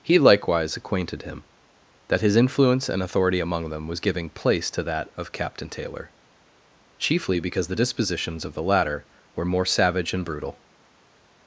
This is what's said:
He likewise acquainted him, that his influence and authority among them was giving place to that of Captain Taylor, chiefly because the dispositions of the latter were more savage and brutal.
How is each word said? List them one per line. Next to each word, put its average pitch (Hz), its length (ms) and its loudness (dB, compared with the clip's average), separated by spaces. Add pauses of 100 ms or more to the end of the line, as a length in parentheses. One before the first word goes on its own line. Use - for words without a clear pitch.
He 175 160 4
likewise 87 580 6
acquainted - 480 -4
him, - 200 -12 (640)
that 95 140 2
his 104 140 4
influence 127 540 4
and 95 140 -2
authority 92 360 2
among 82 300 -2
them 78 180 -6
was 82 120 -6
giving 85 300 -2
place 101 420 -2
to - 120 -4
that 80 320 -6
of 87 160 -10
Captain - 380 -8
Taylor, - 420 -10 (840)
chiefly - 420 0
because 85 280 -2
the 90 80 -4
dispositions 85 720 -2
of 80 100 -10
the 80 80 -6
latter 85 440 0 (280)
were 87 100 -2
more 90 200 0
savage 90 480 0
and 92 120 -2
brutal. 73 360 -8 (840)